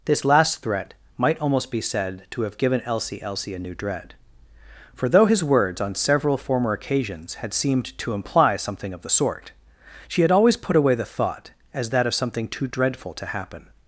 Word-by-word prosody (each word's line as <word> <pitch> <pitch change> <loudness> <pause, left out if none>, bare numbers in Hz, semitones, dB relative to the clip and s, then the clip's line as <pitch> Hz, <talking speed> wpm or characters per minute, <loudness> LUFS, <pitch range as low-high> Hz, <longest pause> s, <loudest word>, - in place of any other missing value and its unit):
This 150 -2 +1
last 155 +3 +5
threat 100 -4 -4 0.2
might 160 +1 +2
almost 135 -4 0
be 115 -3 -3
said 95 -2 -4
to 120 - -5
have 105 -2 -5
given 130 -2 +1
Elsie 115 -4 -4
Elsie 100 0 -6
a 90 - -8
new 90 0 -9
dread; - - -7 0.8
for 130 - -2
though 190 - +7
his 220 -4 +3
words 120 - +2
on 100 0 -3
several 145 +7 +2
former 125 -4 -1
occasions 105 - -4
had 110 -3 -9
seemed 130 -1 -1
to 115 - -4
imply 100 -1 +3
something 100 -1 -6
of 90 - -12
the - - -9
sort, - - +2 0.6
she 175 - +1
had 165 +2 +4
always 220 +4 +6
put 180 - -2
away 140 -5 +5
the 115 -3 -4
thought - - -5 0.2
as 120 -3 -5
that 125 -1 +2
of 115 - -2
something 120 -2 -2
too 135 - -5
dreadful 130 -7 -3
to - - -9
happen. - - -9
125 Hz, 200 wpm, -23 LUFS, 100-140 Hz, 0.8 s, though